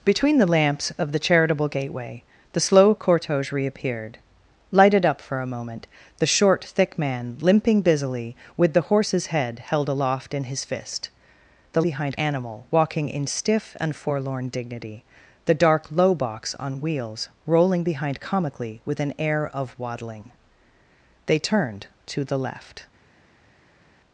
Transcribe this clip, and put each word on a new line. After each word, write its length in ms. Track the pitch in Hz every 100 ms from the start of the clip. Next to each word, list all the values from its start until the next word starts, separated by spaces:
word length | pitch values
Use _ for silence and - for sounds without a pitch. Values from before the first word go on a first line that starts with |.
Between 360 | - 202 285 302
the 80 | 185
lamps 440 | 165 151 143 - -
of 140 | 151
the 80 | 147
charitable 480 | - 170 160 151 151
gateway 560 | 143 135 123 120 120 _ _ _
the 60 | 170
slow 360 | - 190 202
cortege 560 | 208 - 165 - 143 135
reappeared, 680 | 143 135 - 135 117 110 - _ _ _ _ _
lighted 340 | 185 202 202
up 160 | 170 139
for 180 | - 135
a 80 | 127
moment, 380 | 123 120 117 - - - _
the 80 |
short, 400 | - - 202 185
thick 320 | - - 185 -
man 400 | 143 123 120 120
limping 440 | 180 208 226 214
busily, 520 | 175 151 139 123 117 - - -
with 160 | 170
the 160 | 165 -
horse's 380 | 208 208 185 -
head 320 | 160 123 120
held 280 | - 156 143
aloft 460 | 135 131 131 -
in 120 | 143
his 200 | 127 135
fist, 460 | - 127 - - - _ _ _ _ _ _
the 100 | 165
behind 380 | 170 135 143 -
animal 480 | 151 143 120 107 -
walking 380 | 165 156 165 151
in 180 | 143 139
stiff 480 | - - 220 - -
and 160 | 156 -
forlorn 540 | - 143 135 131 127
dignity, 560 | 127 120 120 117 107 _ - _ _ -
the 80 |
dark, 320 | 165 165 156 -
low 240 | 151 185
box 400 | 165 123 110 - -
on 260 | 139 135
wheels 480 | 156 147 113 110 - _ -
rolling 360 | 165 185 180
behind 380 | 170 139 147 139
comically 640 | - 196 160 - 117 110
with 160 | - 147
an 140 | 143 -
air 320 | 156 151 151
of 200 | 135 127 -
waddling. 520 | 123 117 117 110 117 _ _ _ _ _ _ _ _ _
They 140 | - 156
turned 480 | - 214 131 98 - _ -
to 140 | -
the 160 | 135 139
left. 480 | 127 - - - - _ _ _ _ _ _ _ _ _ _ _ _